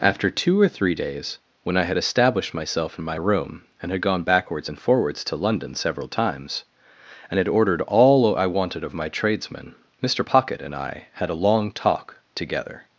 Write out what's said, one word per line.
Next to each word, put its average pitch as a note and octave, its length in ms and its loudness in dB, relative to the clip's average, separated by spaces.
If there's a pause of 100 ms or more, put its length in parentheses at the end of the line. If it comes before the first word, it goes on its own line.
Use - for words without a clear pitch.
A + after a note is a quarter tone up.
After G2 280 2
two F#3 280 2
or G3+ 80 6
three F#2 280 0
days, C#2+ 420 -6 (240)
when F2+ 160 0
I F2+ 60 4
had F2+ 120 -2
established A2+ 600 2
myself D#2+ 420 -4
in E2 80 -8
my D#2+ 120 -4
room D#2+ 480 -2 (180)
and F2 100 -6
had F#2+ 80 -2
gone F#2 220 0
backwards F#2 480 0
and D#2 120 -10
forwards G2+ 440 0
to - 120 -4
London D2+ 380 -2
several C#2+ 340 -4
times, C#2+ 580 -4 (680)
and F#2+ 80 2
had F2+ 80 2
ordered F#2+ 340 2
all A#2+ 560 6
I F#2 80 0
wanted F2+ 380 -2
of D#2 100 -8
my D#2+ 160 -6
tradesmen, C#2+ 640 -4 (260)
Mister - 240 -2
Pocket - 400 2
and C#2+ 140 -8
I C#2 400 -8
had F2 140 -2
a E2 120 -4
long G#2 300 2
talk - 460 -2 (180)
together. - 520 -8 (120)